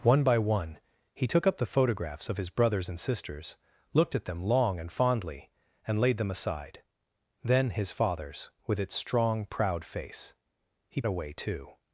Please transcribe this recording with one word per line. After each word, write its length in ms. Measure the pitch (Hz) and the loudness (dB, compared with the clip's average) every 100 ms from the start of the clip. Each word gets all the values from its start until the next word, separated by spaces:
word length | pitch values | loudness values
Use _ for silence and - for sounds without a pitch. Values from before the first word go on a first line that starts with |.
One 200 | 117 139 | 6 6
by 160 | 131 117 | 6 4
one 400 | 107 104 82 80 _ _ _ | 4 0 0 -10 _ _ _
he 140 | - 127 | -4 0
took 200 | 170 190 | 2 2
up 120 | - | 0
the 80 | 117 | -2
photographs 640 | - 127 104 82 73 - | 2 2 0 -6 -4 -4
of 80 | 98 | -2
his 100 | 90 | -2
brothers 400 | - 117 101 87 | 2 2 2 -2
and 100 | 87 | -2
sisters, 600 | - 117 - 73 - - _ _ _ | 0 -2 -4 -10 -12 -16 _ _ _
looked 240 | 147 170 123 | 2 2 -2
at 80 | |
them 200 | - 85 | -4 -4
long 360 | 92 127 113 90 | 2 2 2 0
and 100 | 85 | -6
fondly, 600 | - 127 120 87 69 - _ _ _ - | 0 2 2 -4 -10 -16 _ _ _ -2
and 140 | 107 | 2
laid 160 | 127 110 | 2 2
them 160 | 101 | -2
aside; 500 | 95 104 78 73 - _ _ _ _ _ _ | 0 -2 -4 -10 -18 _ _ _ _ _ _
then 280 | 117 127 131 | 2 2 2
his 200 | 92 101 | 0 -2
father's, 580 | - 110 85 73 - - _ - | 0 0 0 -8 -12 -16 _ -4
with 140 | 101 | -2
its 160 | 98 - | -2 -4
strong, 480 | - 123 113 110 | 0 0 2 0
proud 400 | 104 - 101 87 | -4 -2 0 -2
face. 480 | - 90 69 - - _ _ _ _ _ _ | -6 -10 -8 -8 -8 _ _ _ _ _ _
He 140 | - 113 | -4 -2
away, 260 | 90 76 | -2 -4
too. 440 | - - 82 67 - _ | -6 -6 -6 -8 -20 _